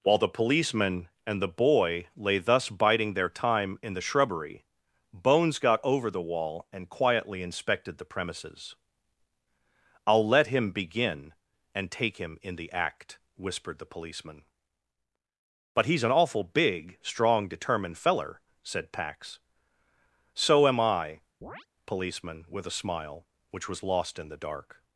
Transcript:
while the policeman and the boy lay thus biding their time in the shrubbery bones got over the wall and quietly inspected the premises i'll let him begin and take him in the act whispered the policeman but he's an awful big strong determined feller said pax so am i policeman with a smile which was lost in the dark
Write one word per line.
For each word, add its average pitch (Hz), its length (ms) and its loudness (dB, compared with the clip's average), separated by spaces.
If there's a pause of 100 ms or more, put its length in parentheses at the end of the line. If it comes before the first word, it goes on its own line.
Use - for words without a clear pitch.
while 101 140 6
the 95 120 4
policeman 110 800 0 (180)
and 104 140 -2
the 98 60 0
boy 90 680 2
lay 101 220 0
thus 117 320 2
biding 107 420 4
their 92 160 0
time 101 540 -2
in 107 100 -8
the 92 80 -6
shrubbery 90 640 -2 (480)
bones 143 460 2
got 113 240 4
over 131 260 0
the 92 140 -4
wall 82 500 -6
and 92 160 -12
quietly 110 540 0
inspected 92 560 -4
the 90 60 -12
premises - 720 -10 (1300)
i'll 107 200 6
let 135 200 6
him 120 240 0
begin 90 640 -4 (400)
and 98 160 -6
take 113 280 -6
him 82 240 -10
in 92 120 -10
the 82 160 -10
act - 480 -6 (160)
whispered 90 460 -10
the 76 120 -16
policeman 80 520 -14 (1300)
but 110 120 2
he's 143 180 0
an 117 80 2
awful 147 320 2
big 90 580 0
strong 113 460 2
determined 92 500 -4
feller 156 420 -2 (220)
said - 300 -8
pax - 480 -10 (920)
so 147 360 6
am 127 100 4
i 85 440 0 (640)
policeman 90 640 -6
with 92 160 -8
a - 120 -8
smile 82 460 -8 (240)
which - 180 -10
was 92 160 -8
lost 92 360 -2
in 78 100 -12
the 76 140 -12
dark 76 400 -12 (120)